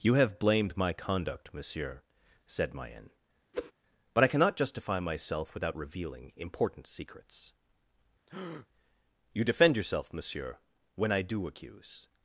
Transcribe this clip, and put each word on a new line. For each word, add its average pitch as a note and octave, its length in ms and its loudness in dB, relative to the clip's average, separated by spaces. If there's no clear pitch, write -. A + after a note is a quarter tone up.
"You A#2+ 120 6
have A#2+ 240 4
blamed G#2 360 4
my F#2 180 2
conduct, F2 600 -4
monsieur," C#2+ 480 -6
said - 260 -2
Mayenne; A1+ 380 -12
"but A#2+ 80 8
I B2+ 40 6
cannot E3 280 4
justify G#2 440 -2
myself D#2+ 540 -4
without E2 240 0
revealing D2 640 -8
important E2+ 500 -2
secrets." - 680 -14
"You A2+ 120 0
defend C3+ 320 6
yourself, F2+ 360 -2
monsieur, C#2+ 440 -6
when G#2+ 180 0
I G2 80 2
do F#2+ 260 -4
accuse." - 600 -14